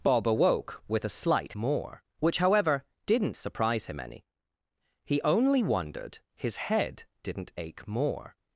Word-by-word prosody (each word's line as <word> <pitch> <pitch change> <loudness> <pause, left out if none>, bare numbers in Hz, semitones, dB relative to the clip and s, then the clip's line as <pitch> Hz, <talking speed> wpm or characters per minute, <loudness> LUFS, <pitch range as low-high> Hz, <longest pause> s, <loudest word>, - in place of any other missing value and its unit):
Bob 120 -4 +3
awoke 110 -1 +2
with - - -1
a - - -2
slight - - +1
more, 120 +8 -3 0.2
which, 165 +3 +2
however, 180 -7 +4 0.2
didn't 215 -1 +2
surprise 115 0 0
him 75 - -8
any. 65 - -11 0.8
He 145 0 0
only 250 - +4
wondered 90 - -3 0.2
his - - -2
head - - -1 0.2
didn't 95 - -7
ache 80 -2 -10
more. 120 +8 -3
140 Hz, 140 wpm, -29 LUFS, 105-180 Hz, 0.8 s, however